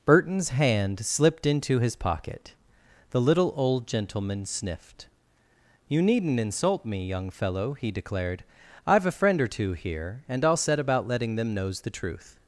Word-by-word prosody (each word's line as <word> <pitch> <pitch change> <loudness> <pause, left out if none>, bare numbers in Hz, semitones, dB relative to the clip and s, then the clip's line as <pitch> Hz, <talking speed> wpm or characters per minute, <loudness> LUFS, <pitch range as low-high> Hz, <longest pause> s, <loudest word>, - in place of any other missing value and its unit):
Burton's 175 +3 +5
hand 110 -7 +1
slipped 160 +7 +3
into 145 -3 +2
his 120 -1 0
pocket. 85 -8 -6 0.6
The 125 - +2
little 165 +8 +4
old 130 -2 +1
gentleman 100 -3 -4
sniffed. - - -7 0.8
"You 155 +4 +2
needn't 185 - +3
insult 140 - 0
me, 95 -4 -5
young 95 0 -5
fellow," 95 +8 -3
he 120 -6 -5
declared. 90 -2 -5 0.4
"I've 195 0 +6
a 180 - +2
friend 195 -4 +3
or 125 - +1
two 95 -1 -3
here 90 - -8
and 130 +3 -2
I'll 160 +1 +6
set 155 -2 +2
about 130 -5 +1
letting 120 -2 -2
them 115 -1 -2
knows 95 -1 -4
the - - -7
truth." - - -9
120 Hz, 165 wpm, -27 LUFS, 100-150 Hz, 0.8 s, I've